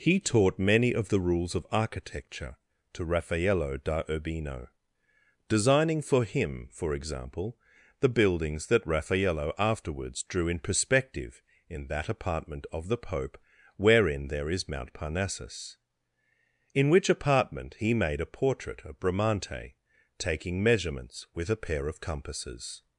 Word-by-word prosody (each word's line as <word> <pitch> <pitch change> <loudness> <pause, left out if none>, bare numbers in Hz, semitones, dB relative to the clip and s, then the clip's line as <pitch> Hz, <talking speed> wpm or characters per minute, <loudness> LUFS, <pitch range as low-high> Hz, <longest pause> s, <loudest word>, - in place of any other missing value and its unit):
He 175 +5 +5
taught 105 - +4
many 110 +5 +5
of 115 -4 -2
the 100 - +3
rules 90 -1 0
of - - -4
architecture 110 +1 -4 0.4
to 90 - -6
Raffaello 85 -3 0
da 80 +4 -2
Urbino; 75 -5 -6 0.8
designing 145 +9 +4
for 135 -3 +3
him, 65 - -3
for 75 - -3
example, 70 -2 -8 0.4
the 135 - +5
buildings 85 -10 +2
that 115 - +3
Raffaello 80 0 0
afterwards 75 - -2
drew 85 -2 -2
in 85 0 -1
perspective 130 +8 +1 0.3
in 70 -2 -10
that - - -5
apartment 80 -2 -5
of 80 +3 -7
the 120 +3 0
Pope - - -7 0.4
wherein 95 -10 +5
there 75 +2 -4
is 95 +2 -2
Mount 65 -5 -8
Parnassus; 90 +5 -6 1.0
in 140 +1 +5
which 190 +4 +6
apartment 135 - +2
he 110 +1 +2
made 90 -11 +1
a - - -8
portrait 135 -2 -2
of - - -16
Bramante 100 +2 -1 0.4
taking 90 +2 -2
measurements 85 - +1
with 85 +3 -5
a 110 0 0
pair - - -4
of - - -7
compasses. - - -8
90 Hz, 135 wpm, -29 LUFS, 75-110 Hz, 1.0 s, which